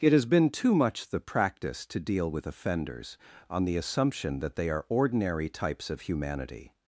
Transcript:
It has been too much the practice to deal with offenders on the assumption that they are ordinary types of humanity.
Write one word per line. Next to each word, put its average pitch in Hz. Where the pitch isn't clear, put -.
It 151
has 135
been 160
too 240
much 131
the 92
practice -
to -
deal 85
with 76
offenders 73
on 90
the 87
assumption 85
that 73
they 85
are 78
ordinary 107
types -
of 76
humanity. 71